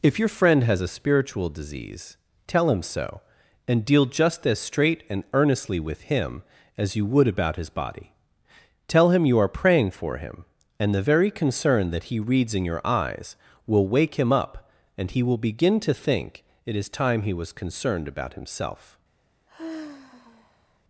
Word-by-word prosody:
If 150 - +4
your 220 0 +2
friend 170 - +5
has 100 -6 +1
a 90 - -3
spiritual 135 -6 -1
disease, 75 -3 -12 0.3
tell - - +3
him - - 0
so, - - -7 0.5
and 115 -3 +1
deal 145 +2 +6
just 165 +5 0
as 110 - +2
straight 155 +7 0
and 100 -2 -5
earnestly 135 - +2
with 80 -1 -8
him - - -3 0.3
as 100 -2 -3
you 105 -2 -1
would 135 +5 +4
about 90 -6 -1
his 85 -3 -8
body. - - -9 0.7
Tell 165 +2 +6
him 180 -3 +4
you 125 -5 +4
are 100 -2 +4
praying 165 - +3
for - - -7
him, - - -14 0.3
and 105 -1 +1
the 95 - 0
very 160 - +4
concern 135 - +1
that 85 +1 -5
he 115 - -4
reads 120 +1 0
in 95 -2 -1
your 85 -2 -4
eyes, - - -3 0.3
will 100 -3 +2
wake 150 +7 +2
him 135 -4 +1
up, 135 - -1 0.3
and 95 -1 -5
he 125 - 0
will 125 -1 0
begin 130 - +2
to 150 -8 -1
think - - -4 0.2
it 115 - -5
is 100 -1 -4
time 120 -3 -1
he 100 -2 -3
was 85 -2 -8
concerned 80 -4 -5
about 70 - -9
himself. - - -10
120 Hz, 170 wpm, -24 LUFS, 95-145 Hz, 0.7 s, deal